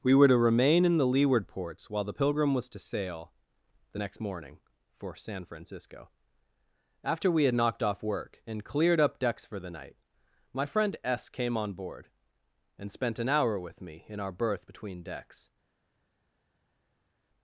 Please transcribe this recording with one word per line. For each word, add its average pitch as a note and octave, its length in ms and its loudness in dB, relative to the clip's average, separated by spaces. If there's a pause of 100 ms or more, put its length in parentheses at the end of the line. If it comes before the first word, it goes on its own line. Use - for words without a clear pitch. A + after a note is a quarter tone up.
We C3 120 6
were C#3 120 10
to B2+ 100 8
remain B2 460 6
in F3 140 4
the C#3+ 80 4
leeward B2+ 420 2
ports, F2 400 -10
while G#2 160 -4
the G2 100 -6
Pilgrim C#3+ 440 0
was B2 140 -4
to G2 100 -14
sail, F2+ 540 -8 (580)
the G#2 80 -8
next G#2 240 -6
morning, F2+ 380 -6 (360)
for F#2 220 -10
San F#2+ 300 -8
Francisco. E2 640 -14 (920)
After E3 300 -2
we D#3 120 4
had B2+ 100 4
knocked A#2+ 280 2
off G#2 200 0
work, G2 440 -4
and A2 180 -8
cleared E3 360 2
up D3 180 2
decks - 280 -2
for G#2 120 -10
the F2 120 -8
night, C#2+ 260 -14 (560)
my C3+ 140 -2
friend G#3 360 0
S B2 280 -4
came A#2+ 260 -2
on G#2+ 160 -2
board, E2+ 380 -10 (680)
and G2+ 140 -10
spent A#2+ 280 -4
an A#2+ 100 -2
hour C3 280 2
with F2 220 -10
me E2 280 -12
in G#2 120 -8
our G2 120 -4
berth G#2 360 -4
between F#2 380 -12
decks. - 480 -12 (1900)